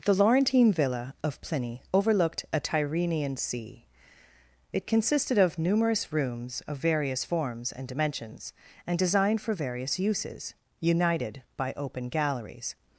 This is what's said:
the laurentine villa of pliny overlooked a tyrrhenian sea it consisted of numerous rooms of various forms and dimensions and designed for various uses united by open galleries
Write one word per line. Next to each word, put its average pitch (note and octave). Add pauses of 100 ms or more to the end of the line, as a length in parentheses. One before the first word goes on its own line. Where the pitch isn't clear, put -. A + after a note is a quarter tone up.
the G3+
laurentine A#3+
villa C3 (100)
of -
pliny B2 (100)
overlooked G3
a D3
tyrrhenian D3+
sea A2+ (880)
it F#3+
consisted A3+
of F3+
numerous G#3+
rooms B2
of C#3+
various C#3+
forms B2
and C3
dimensions B2+ (320)
and F3
designed G3
for A3+
various C3
uses - (260)
united E3 (160)
by C3
open B2+
galleries C3+ (240)